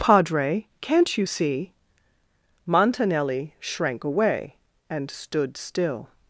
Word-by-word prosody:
"Padre, 175 Hz, -, +5 dB, 0.2 s
can't 340 Hz, +4 st, +4 dB
you 205 Hz, -4 st, 0 dB
see" 170 Hz, -1 st, -2 dB, 0.9 s
Montanelli 165 Hz, -, +2 dB
shrank 120 Hz, -3 st, -3 dB
away, 205 Hz, +9 st, 0 dB, 0.3 s
and 145 Hz, -3 st, -5 dB
stood 145 Hz, -3 st, -4 dB
still. 160 Hz, -, -4 dB
165 Hz, 95 wpm, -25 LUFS, 145-205 Hz, 0.9 s, Padre